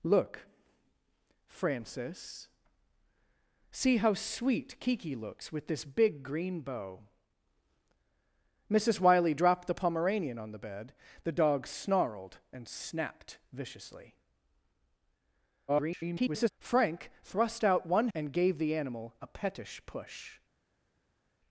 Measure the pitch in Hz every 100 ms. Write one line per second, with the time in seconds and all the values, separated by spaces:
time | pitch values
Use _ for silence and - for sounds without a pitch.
0 | 165 190 101 - - _ _ _ _ _
1 | _ _ _ _ _ - 170 127 113 135
2 | 123 185 - - - _ _ _ _ _
3 | _ _ _ _ _ _ _ - 262 240
4 | 220 196 - - 247 208 - - - 240
5 | 165 123 107 - - 156 - 147 139 135
6 | 220 147 131 151 185 180 135 123 95 95
7 | 104 _ _ _ _ _ _ _ _ _
8 | _ _ _ _ _ _ _ 208 214 190
9 | 180 180 170 147 175 175 180 170 180 165
10 | 175 214 151 117 110 104 104 101 113 _
11 | - - 170 156 156 143 - - - 190
12 | 135 107 95 - _ 127 117 - - 160
13 | 143 - - - _ 127 131 - - 98
14 | 113 _ _ _ _ _ _ _ _ _
15 | _ _ _ _ _ _ - 147 156 180
16 | 170 175 247 147 233 _ - 247 202 165
17 | - - - 185 226 - 208 185 160 185
18 | 240 160 151 147 180 156 156 156 139 117
19 | 113 _ - - 196 - 104 - - 123
20 | 92 - - - _ _ _ _ _ _
21 | _ _ _ _ _